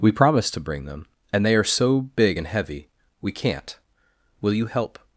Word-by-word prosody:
We 110 - +7
promised 135 -3 +4
to - - -6
bring 70 -4 -7
them, 75 +1 -13 0.3
and 100 0 +2
they 110 0 +5
are 105 - +5
so 130 +6 +3
big 115 -9 +1
and 80 -1 -6
heavy 75 -8 -5 0.3
we - - -5
can't. - - -4 0.6
Will 105 0 +1
you 115 +1 -1
help 120 -3 -4
105 Hz, 200 wpm, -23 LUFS, 80-120 Hz, 0.6 s, We